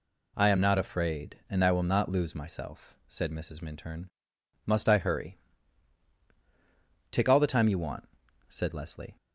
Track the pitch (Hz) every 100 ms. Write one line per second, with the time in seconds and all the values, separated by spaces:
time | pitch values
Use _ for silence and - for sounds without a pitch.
0 | _ _ _ - 104 95 98 98 92 90
1 | 85 78 73 - _ 95 92 90 87 98
2 | 98 92 85 76 73 - - 80 - _
3 | _ - 85 78 - 80 80 78 80 80
4 | 92 _ _ _ _ _ - 107 - 107
5 | 92 78 - - _ _ _ _ _ _
6 | _ _ _ _ _ _ _ _ _ _
7 | _ - 120 139 143 123 110 95 80 58
8 | - _ _ _ _ - 85 78 71 -
9 | - - _